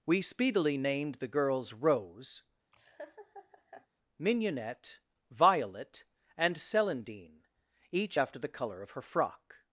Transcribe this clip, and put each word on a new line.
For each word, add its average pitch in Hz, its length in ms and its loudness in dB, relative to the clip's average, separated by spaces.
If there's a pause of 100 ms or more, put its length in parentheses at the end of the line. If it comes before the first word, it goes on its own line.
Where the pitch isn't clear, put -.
We 185 160 2
speedily 185 560 2
named 139 380 -2
the 131 120 -8
girls 131 460 0
Rose, 110 680 0 (1800)
Mignonette, 165 800 -2 (320)
Violet, 123 720 2 (320)
and 170 200 0
Celandine, 113 920 -2 (440)
each 190 280 0
after 131 240 0
the 139 80 -6
colour 101 340 -6
of 101 80 -14
her 131 100 -10
frock. - 640 -4 (100)